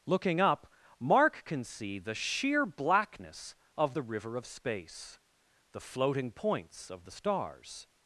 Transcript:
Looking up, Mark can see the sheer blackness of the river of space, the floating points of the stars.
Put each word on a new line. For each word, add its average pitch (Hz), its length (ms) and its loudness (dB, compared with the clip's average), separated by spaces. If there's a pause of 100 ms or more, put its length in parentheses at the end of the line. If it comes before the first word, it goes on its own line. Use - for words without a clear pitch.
Looking 180 360 2
up, 170 300 2 (280)
Mark 226 460 6
can 139 180 -4
see 101 360 -8
the 107 160 -6
sheer 285 500 0
blackness 165 880 0 (220)
of 147 180 2
the 143 100 -2
river 113 340 -4
of 120 100 -6
space, - 720 -8 (540)
the 107 80 -10
floating 131 500 0
points 156 600 -4
of 92 140 -12
the 90 80 -16
stars. 127 760 -6 (180)